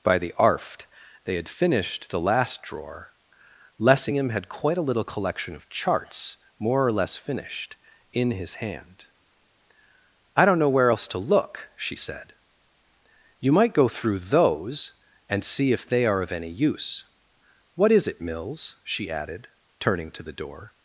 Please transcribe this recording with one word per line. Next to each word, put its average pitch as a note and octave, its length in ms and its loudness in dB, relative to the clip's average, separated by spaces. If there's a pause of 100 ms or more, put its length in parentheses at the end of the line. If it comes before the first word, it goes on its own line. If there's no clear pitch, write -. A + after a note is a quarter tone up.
By F#2 140 4
the F2 220 -4
arft - 460 2 (400)
they F#2+ 100 -2
had E2+ 140 -4
finished - 600 0
the F#2 100 -4
last A2 440 0
drawer, D2+ 500 -14 (640)
Lessingham C3+ 520 2
had G#2+ 180 -6
quite D#3+ 300 -2
a E3 80 -2
little A#2 180 0
collection F2+ 500 -6
of - 140 -18
charts, - 720 -2 (200)
more B2+ 280 2
or A#2+ 60 2
less G2 240 0
finished, - 600 -8 (360)
in B2 180 0
his F#2 260 -6
hand. F#2 500 -10 (1300)
"I E3 100 6
don't F#3 120 4
know D3+ 120 4
where B2+ 200 6
else A#2 200 2
to - 100 -6
look," D3 580 -2
she - 200 -8
said. - 380 -10 (1040)
"You C3 120 4
might G#3+ 220 6
go C3+ 140 6
through G#2 320 0
those G#2+ 760 2 (340)
and G2+ 160 0
see C#3 280 2
if - 140 0
they B2 200 2
are G2 160 2
of F2+ 100 -6
any E2 180 -6
use. A2 540 -2 (680)
What G#3 180 4
is G#3+ 160 6
it, - 140 -8
Mills?" E2 640 -6
she F#2+ 260 -6
added, D#2+ 380 -8 (320)
turning E2+ 320 0
to - 100 -12
the D#2 140 -12
door. D2 380 -12 (100)